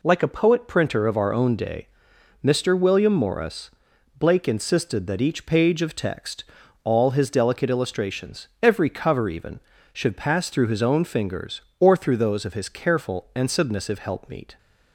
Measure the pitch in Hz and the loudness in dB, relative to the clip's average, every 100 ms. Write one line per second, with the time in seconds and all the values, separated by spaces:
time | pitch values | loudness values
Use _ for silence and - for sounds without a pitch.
0 | 160 175 139 - 214 240 - 180 156 117 | 2 2 0 2 4 4 2 0 2 2
1 | 110 107 101 107 127 110 - 80 - _ | 0 2 0 0 0 0 -4 -8 -14 _
2 | _ _ _ _ 127 147 185 185 185 196 | _ _ _ _ 0 2 2 2 4 4
3 | 208 190 101 - 80 - - _ _ _ | 4 2 0 -4 -8 -10 -20 _ _ _
4 | _ _ 156 180 139 110 - 175 - 110 | _ _ 2 2 2 -2 0 -2 0 -4
5 | 92 95 139 - - 165 165 165 160 - | -4 -2 -2 -4 0 2 2 2 -4 -4
6 | 107 - - - - - - _ 110 113 | -6 -6 -12 -16 -18 -20 -20 _ 0 2
7 | 131 135 135 131 117 123 127 127 123 - | 2 2 0 2 0 0 -2 -2 -4 -4
8 | 101 - - - - _ 240 214 151 - | -6 -6 -14 -18 -20 _ 2 4 -2 0
9 | 165 135 107 82 - 107 _ _ _ - | 0 0 -2 -6 -10 -14 _ _ _ -4
10 | 123 - 143 170 - - 113 107 117 151 | -4 -2 -2 -2 -2 0 0 2 2 2
11 | 170 117 98 90 - - _ _ 185 185 | 0 -2 -4 -6 -10 -14 _ _ 4 4
12 | - 120 113 104 101 107 - - 175 165 | 2 2 2 0 -4 -8 -10 -4 0 0
13 | - 92 - 127 131 - 147 101 - 101 | -2 -8 -8 -4 -2 -2 -2 -2 -4 -6
14 | - 95 - - - - _ _ _ | -6 -8 -10 -16 -16 -20 _ _ _